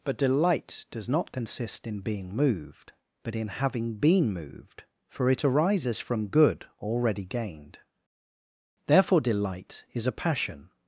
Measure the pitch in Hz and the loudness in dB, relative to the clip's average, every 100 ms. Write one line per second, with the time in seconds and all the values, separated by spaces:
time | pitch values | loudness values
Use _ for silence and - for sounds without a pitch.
0 | - 120 135 135 175 160 - - - 117 | -4 0 2 4 2 0 -2 -16 -10 -8
1 | 104 147 - 127 113 - 117 - 113 104 | -2 -2 -2 -6 -6 -4 -4 -6 -6 -6
2 | 98 104 92 104 147 92 73 - - _ | -4 -4 -4 0 2 0 -6 -16 -20 _
3 | _ _ 113 110 107 - 135 123 117 107 | _ _ -8 -6 -6 -2 -2 0 -4 2
4 | 147 190 123 90 73 - - - - _ | 4 4 2 0 -6 -12 -18 -20 -20 _
5 | _ - 127 131 139 135 175 202 123 113 | _ 0 2 2 2 2 2 0 0 -4
6 | - 113 104 147 139 80 - _ 104 120 | -2 -2 2 6 6 4 -10 _ -4 0
7 | 120 104 92 120 110 78 73 - _ _ | 0 -2 -4 -6 -6 -10 -16 -20 _ _
8 | _ _ _ _ _ _ _ _ - 160 | _ _ _ _ _ _ _ _ 4 4
9 | 185 175 120 104 101 92 - - _ 120 | 6 2 4 0 0 -4 -10 -16 _ -4
10 | 113 - 175 147 - 76 85 _ | -4 -2 -2 -2 -4 -8 -18 _